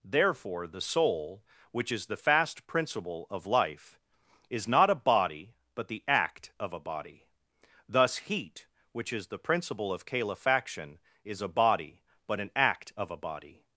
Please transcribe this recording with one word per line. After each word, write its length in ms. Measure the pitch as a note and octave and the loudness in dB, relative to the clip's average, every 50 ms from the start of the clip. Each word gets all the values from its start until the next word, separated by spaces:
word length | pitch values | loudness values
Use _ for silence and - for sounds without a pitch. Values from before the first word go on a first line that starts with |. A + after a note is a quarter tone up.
| - | -8
Therefore 640 | F#2 G2+ D3 F#3+ G3 D#3 - - G#2 F2+ F2 F2 | 0 2 4 4 4 2 -2 -6 -6 -6 -6 -6
the 140 | E2 E2+ F#2 | -8 -8 -8
soul, 600 | - - - E3 E3 C3 F2+ D#2+ D2+ D#2 F#2+ G#2+ _ _ _ _ - _ | -8 -2 2 2 2 2 2 0 -4 -8 -12 -14 _ _ _ _ -20 _
which 220 | - A#2+ A#2+ - | -4 -4 -2 -2
is 140 | B2 G#2 - | -4 -6 -4
the 100 | - G#2 | -6 -8
fast 500 | - - D3+ D3 D#3 E3 D3+ - - _ | 0 4 4 4 4 4 0 -4 -16 _
principle 640 | - - E3 D#3+ - - A2 F2 F2 E2+ E2 - _ | -4 -2 -2 -2 -2 -6 -8 -6 -6 -8 -10 -8 _
of 160 | G2+ F#2 E2 | -8 -8 -2
life, 540 | G2 A2+ B2 G2 D#2+ D2+ D2+ - - - _ _ _ _ _ _ _ _ _ _ _ | 2 2 2 2 2 -2 -12 -18 -20 -20 _ _ _ _ _ _ _ _ _ _ _
is 180 | B2 A2+ G2 | -8 -6 -2
not 220 | A2+ B2 D3 F#3 G3 | 2 6 6 6 6
a 60 | G3 | 4
body, 580 | C3+ _ - A#2+ G#2 F#2 E2+ D2+ D2+ F2+ G#2 _ _ _ _ _ | 2 _ 4 6 6 4 2 -2 -10 -16 -18 _ _ _ _ _
but 140 | - A#2 | -10 -8
the 160 | - A2+ G#2 _ | -8 -10 -8 _
act 440 | - C#3 A#2+ F2 D#2+ _ - - - _ | 2 2 2 2 0 _ -14 -20 -20 _
of 160 | _ G#2+ F#2 F2 | _ -8 -8 -8
a 60 | D#2+ | -8
body; 480 | D2 E2 D#2+ D2+ D2+ D#2 D2 D2+ _ _ _ _ _ _ _ _ _ _ _ - _ | -8 -6 -8 -8 -8 -10 -18 _ _ _ _ _ _ _ _ _ _ _ _ -20 _
thus 300 | - G#2 C3 B2+ A#2+ - | -2 4 4 4 4 2
heat, 480 | - - - G#3+ F#3 G#2+ D#2+ _ - - _ _ _ _ _ | -8 -6 -6 -6 -6 -6 -10 _ -20 -20 _ _ _ _ _
which 200 | _ A#2+ A2+ - | _ -8 -8 -6
is 160 | A#2+ G#2+ F#2 | -6 -8 -6
the 100 | _ G#2 | _ -12
principle 540 | F#2+ - - E3 F3 E3+ - C3+ G2+ G#2 G2 | -8 -2 -2 -2 -2 -2 -6 -6 -6 -4 -4
of 140 | F#2 F2+ - | -4 -6 -6
calefaction, 920 | - C3 B2 A2+ G#2 F#2+ - - C3 C3 C3 - - - - D#2+ D2 D2 - _ _ _ _ _ | -6 -4 -2 -2 -2 -4 0 2 2 2 2 0 -4 -12 -10 -12 -12 -14 -20 _ _ _ _ _
is 180 | G#2 G#2 G2 | -10 -8 -6
a 60 | G#2 | -6
body, 540 | F#2 E2+ A#2+ A2+ A2+ G#2 E2+ D#2 D2+ - _ _ _ _ _ _ | -4 2 4 6 6 4 2 0 -12 -16 _ _ _ _ _ _
but 140 | - G#2+ G2 | -6 -6 -4
an 100 | G2+ G2+ _ | -6 -6 _
act 360 | C#3 C3+ A#2+ F#2 - - - _ | 2 2 2 2 -2 -10 -18 _
of 160 | G#2+ G2+ E2+ | -8 -8 -8
a 60 | E2+ | -8
body. 460 | E2 F2 D#2+ D#2 D2+ - D2 D#2+ _ _ _ _ | -8 -8 -8 -8 -8 -12 -18 -20 _ _ _ _